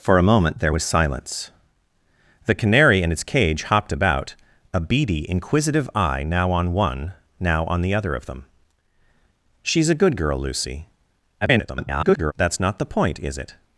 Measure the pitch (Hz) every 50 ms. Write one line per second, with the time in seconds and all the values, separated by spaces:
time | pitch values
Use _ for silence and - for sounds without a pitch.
0 | - - 95 92 87 98 113 110 87 78 - - - 78 78 80 - - - 82
1 | 80 73 65 67 - - - - - - _ _ _ _ _ _ _ _ _ _
2 | _ _ _ _ _ _ _ _ _ - 104 - 107 98 107 135 156 143 104 95
3 | 87 82 82 - - - - 139 104 80 78 76 - - 107 104 - - - 71
4 | 98 92 73 67 - - - _ _ _ _ _ _ _ - 92 80 80 117 139
5 | 151 113 85 76 76 87 90 92 - - - 151 151 156 139 156 147 - - 107
6 | 95 76 65 67 71 78 85 90 90 92 90 87 87 87 85 95 104 73 62 67
7 | 73 90 92 _ _ _ _ _ 90 87 80 78 82 82 87 87 87 92 101 104
8 | 95 87 67 62 - - 65 65 67 _ _ _ _ _ _ _ _ _ _ _
9 | _ _ _ _ _ _ _ _ _ _ _ _ _ - - 170 156 160 170 147
10 | 196 185 135 87 80 76 69 65 69 67 65 - - 64 65 73 80 _ _ _
11 | _ _ _ _ _ _ _ _ 104 110 127 113 - - - - - - 69 76
12 | - 185 196 - - 76 - - 90 85 - - 90 95 107 - - - - 220
13 | 175 92 69 - 87 71 64 67 64 - - _ _ _ _